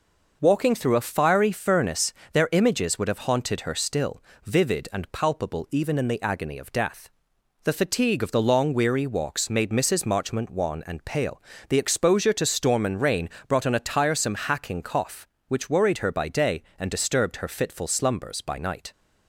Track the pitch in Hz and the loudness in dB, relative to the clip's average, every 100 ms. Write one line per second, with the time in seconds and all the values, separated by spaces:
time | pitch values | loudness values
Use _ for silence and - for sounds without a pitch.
0 | _ _ _ _ 160 202 254 233 139 117 | _ _ _ _ 4 4 2 2 2 2
1 | - - 151 196 214 185 - 185 107 78 | 2 2 4 4 2 0 2 2 2 -2
2 | - - - 151 160 170 240 - 87 - | -4 -6 -2 2 2 4 4 2 -2 0
3 | 104 101 - 123 - 101 - - - 147 | -2 -2 0 0 0 -4 -4 -6 -2 -2
4 | 139 - _ - - 139 156 80 71 98 | -2 -6 _ -18 0 2 2 -2 -4 -8
5 | 85 - 156 151 98 82 80 139 156 147 | -8 -2 -2 0 -4 -6 -2 -2 0 0
6 | 123 117 107 95 80 69 - 120 110 - | 0 -2 -2 -2 -6 -8 -6 -4 -4 -6
7 | - _ _ _ _ _ - 151 180 - | -20 _ _ _ _ _ -4 -2 -2 2
8 | 247 170 110 117 110 127 147 123 117 135 | 2 2 2 2 4 4 4 2 2 2
9 | 139 101 73 - - 110 107 113 139 190 | 0 -2 -2 -4 -2 0 2 0 2 0
10 | 113 101 - 113 117 92 85 78 85 82 | 0 -2 -2 -6 -4 -2 -2 -4 -8 -10
11 | - 151 104 - - - - 135 - - | -6 -4 -4 -6 -20 -20 0 0 2 2
12 | 170 202 220 208 156 - 135 117 104 95 | 4 4 4 2 0 0 2 2 2 0
13 | 143 98 82 - - 135 131 117 - 143 | 0 0 -4 -10 -2 0 2 -2 0 0
14 | 147 156 117 101 - 147 - 87 - 143 | 0 0 -2 -4 -4 -4 -4 -8 -2 -4
15 | - - - _ _ 131 - 160 214 165 | -4 -10 -20 _ _ -4 0 2 2 2
16 | 98 87 78 151 139 82 _ _ 95 - | -2 -2 -2 0 0 -2 _ _ -4 -2
17 | - 135 101 - 92 - 123 - 85 - | 0 0 0 -4 -10 -4 -6 -4 -4 0
18 | 131 123 - - - 67 90 - - _ | 0 -2 -6 -10 -8 -6 -6 -6 -12 _
19 | _ _ | _ _